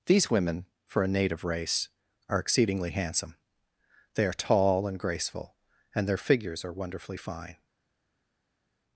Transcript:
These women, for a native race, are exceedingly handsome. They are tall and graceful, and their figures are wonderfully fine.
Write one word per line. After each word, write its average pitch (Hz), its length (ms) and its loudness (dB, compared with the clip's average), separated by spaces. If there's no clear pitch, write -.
These 190 240 6
women, 90 340 0
for - 200 0
a 95 40 2
native 95 360 2
race, 82 460 -4
are 98 120 0
exceedingly 98 520 2
handsome. 80 440 -4
They 110 100 2
are 92 80 -2
tall 98 540 2
and 95 100 -6
graceful, 85 580 -6
and 101 160 -2
their 98 80 2
figures 104 480 0
are 90 80 -8
wonderfully 90 440 -8
fine. 85 440 -10